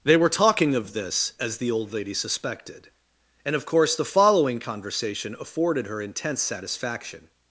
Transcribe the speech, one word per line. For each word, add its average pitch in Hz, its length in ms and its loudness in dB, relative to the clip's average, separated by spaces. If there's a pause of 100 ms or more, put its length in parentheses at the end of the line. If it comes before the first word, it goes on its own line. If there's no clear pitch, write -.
They 156 140 6
were 165 120 4
talking 175 460 4
of 113 180 -4
this 98 460 -4
as 113 180 -4
the 123 140 -2
old 110 220 -2
lady 101 200 -6
suspected, - 760 -8 (560)
and 147 100 -2
of 139 100 -4
course 160 300 4
the 147 100 -2
following 185 540 4
conversation 104 800 -6
afforded 151 480 -2
her 107 140 -6
intense 139 400 -6
satisfaction. 95 840 -8 (240)